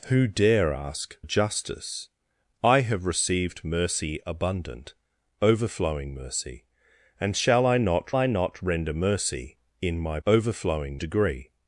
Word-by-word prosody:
"Who 130 0 +4
dare 100 -5 +4
ask 70 +1 -7
justice? 105 +6 -2 0.5
I 125 +4 +7
have 110 -7 -2
received 90 0 0
mercy 80 -1 -1
abundant, 85 -6 -6 0.5
overflowing 90 -11 +1
mercy 65 -2 -6 0.5
and 100 0 -2
shall 125 +2 +5
I 125 -1 +5
not 100 0 0
I 130 0 +4
not 100 -8 -1
render 80 -4 -2
mercy 90 -7 -1 0.2
in 85 -2 -2
my 80 -2 -4
overflowing 90 - +1
degree? 80 -2 -2
90 Hz, 120 wpm, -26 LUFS, 80-105 Hz, 0.5 s, I